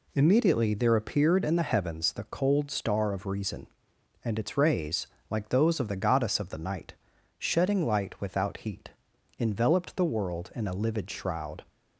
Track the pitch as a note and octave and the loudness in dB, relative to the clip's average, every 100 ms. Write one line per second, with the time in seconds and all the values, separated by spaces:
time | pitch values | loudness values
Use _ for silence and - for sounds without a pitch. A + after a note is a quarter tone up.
0 | _ - D3+ A3 A3 G#2 A2 G#2 A#2 A2+ | _ 2 4 6 4 4 2 2 4 4
1 | - D3 D3+ F#3 D3+ E3+ D#3 G#2 E2+ D#2+ | 2 2 4 2 2 0 2 0 0 -4
2 | - - G#2+ - C3+ C#3+ C#3+ - A#2+ G#2+ | -4 -4 -10 -2 2 2 0 -6 -2 0
3 | G#2+ G2 G2 G2 F#2+ C#2 - _ _ _ | 0 -2 -4 -4 -4 -8 -12 _ _ _
4 | _ _ A#2+ A2 G#2+ - D#3 G#2+ D2+ - | _ _ -4 -4 -2 0 2 2 -2 -6
5 | - _ _ G#2+ - B2+ D#3+ D#3+ G#2+ G2 | -8 _ _ -6 0 2 2 0 -4 0
6 | G#2+ C3 A#2 - F#2 D#2+ F2+ F#2+ - - | 2 2 0 -4 -4 -6 -6 -6 -10 -20
7 | _ _ _ _ - E3 F#3 G3+ C#3 G#2+ | _ _ _ _ -4 0 0 0 2 0
8 | F#2+ - G2 G2 G2 - A2 F#2 - _ | 0 -6 -4 0 -2 -2 -8 -8 -14 _
9 | _ _ _ - A#2 G2+ A#2+ F3 - - | _ _ _ -4 -2 2 2 2 0 -2
10 | F3 A2 F#2+ F2 F2+ B2+ G#2 F#2 A2 A2 | -2 0 -2 -4 -6 -4 -4 0 -2 -2
11 | F#2 - F#2 E2 D2+ D2 - _ _ | -6 -6 -4 -4 -6 -10 -16 _ _